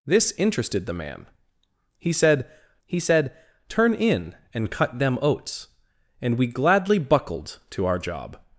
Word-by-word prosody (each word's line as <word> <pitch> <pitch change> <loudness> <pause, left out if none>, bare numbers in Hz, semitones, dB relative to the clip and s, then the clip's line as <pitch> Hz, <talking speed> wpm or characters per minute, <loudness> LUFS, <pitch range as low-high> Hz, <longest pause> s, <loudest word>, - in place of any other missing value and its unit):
This 220 0 +5
interested 120 - 0
the - - -5
man. 80 -4 -10 0.7
He 170 - -2
said 155 -4 +4 0.4
he 175 - -3
said, 160 -3 +2 0.3
"Turn 225 0 +3
in 95 - 0 0.2
and 115 -3 -4
cut 125 - -1
them 135 -2 +1
oats," 145 -2 -2 0.5
and 120 -1 0
we 130 0 +2
gladly 190 - +3
buckled 140 - -1
to 95 - -3
our 90 -1 0
job. - - -9
140 Hz, 145 wpm, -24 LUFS, 115-180 Hz, 0.7 s, This